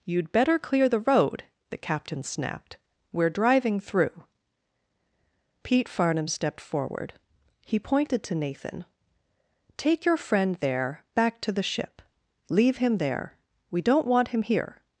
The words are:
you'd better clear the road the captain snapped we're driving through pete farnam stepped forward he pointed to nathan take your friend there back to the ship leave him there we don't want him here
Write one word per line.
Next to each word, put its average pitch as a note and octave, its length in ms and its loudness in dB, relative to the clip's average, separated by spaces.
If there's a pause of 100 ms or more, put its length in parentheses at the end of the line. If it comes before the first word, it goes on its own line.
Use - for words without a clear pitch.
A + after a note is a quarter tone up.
you'd F3 260 -2
better C#4 260 4
clear C4+ 320 2
the A3+ 100 2
road A3 440 2 (260)
the - 80 -8
captain D3 460 -6
snapped - 540 -8 (340)
we're E3 180 2
driving A3+ 500 2
through - 440 0 (1400)
pete B3+ 240 2
farnam D#3+ 400 0
stepped - 320 -4
forward - 540 -6 (520)
he G#3+ 140 -2
pointed C4+ 440 0
to - 120 -6
nathan D#3 500 -6 (920)
take D#4+ 280 -2
your E4+ 120 2
friend F#3+ 380 0
there C3 480 -4 (120)
back A3+ 260 0
to - 100 -4
the F#3+ 120 -2
ship - 380 -8 (480)
leave A#3+ 280 4
him A#3+ 200 0
there C#3 400 -4 (320)
we F3 120 -2
don't C4 260 2
want B3 220 2
him A3+ 140 -2
here - 380 -2 (180)